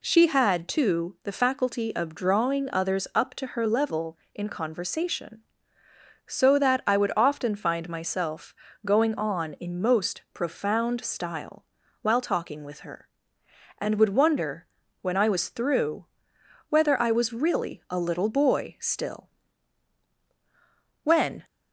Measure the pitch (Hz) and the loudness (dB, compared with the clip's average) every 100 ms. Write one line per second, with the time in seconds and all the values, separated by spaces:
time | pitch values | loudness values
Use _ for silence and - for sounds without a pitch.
0 | - 339 330 294 226 175 170 - 240 170 | 2 4 4 4 2 0 -2 0 2 2
1 | 170 - - - 247 269 254 - 226 220 | -2 -6 -10 -2 -2 0 -2 -2 -4 -4
2 | 165 160 185 202 254 277 277 190 190 190 | -6 -2 2 2 2 -2 -2 -2 0 -2
3 | - - 254 - 254 - 226 233 294 160 | 0 -2 -2 -6 -8 -2 0 0 0 -2
4 | 165 165 _ - 202 - 156 160 180 - | -6 -10 _ -8 -8 -6 -6 -6 -6 -4
5 | 339 - - 220 _ _ _ _ _ _ | -4 -6 -10 -18 _ _ _ _ _ _
6 | - _ - - 269 285 269 262 - 202 | -20 _ -14 2 4 6 4 2 2 2
7 | 202 - 262 277 233 208 170 170 170 165 | 2 4 2 2 -2 0 -2 -2 -4 -8
8 | 165 190 165 156 - _ - - 196 214 | -6 -4 -4 -4 -14 _ -20 -12 2 2
9 | 226 - 214 185 160 147 175 175 214 240 | 4 0 -2 -2 -4 -6 -6 -2 2 2
10 | 180 - _ - 165 - 202 220 233 240 | 0 -10 _ -6 -6 -2 -2 0 0 -4
11 | - - 175 165 113 - _ _ _ _ | -6 -6 -6 -6 -10 -16 _ _ _ _
12 | 208 240 - 185 165 151 147 147 165 - | 0 0 0 -2 -2 -10 -10 -12 -14 -16
13 | _ _ _ _ _ _ - - 214 208 | _ _ _ _ _ _ -20 -6 -2 4
14 | 208 202 311 277 151 156 _ _ _ _ | 4 6 4 2 -2 -6 _ _ _ _
15 | 185 185 220 185 - - 254 262 151 151 | -2 2 2 2 -4 -4 0 0 0 -6
16 | - _ _ _ _ - _ 302 302 285 | -14 _ _ _ _ -20 _ 2 4 2
17 | 233 226 226 233 311 269 92 - _ 180 | 2 2 0 0 0 0 -4 -10 _ -4
18 | 175 170 214 247 294 151 - _ - - | -2 0 0 2 2 2 -4 _ -8 -6
19 | 147 - _ _ _ _ _ _ _ _ | -8 -8 _ _ _ _ _ _ _ _
20 | _ _ _ _ _ _ _ _ _ _ | _ _ _ _ _ _ _ _ _ _
21 | 294 330 151 165 - _ _ | 2 2 2 -4 -16 _ _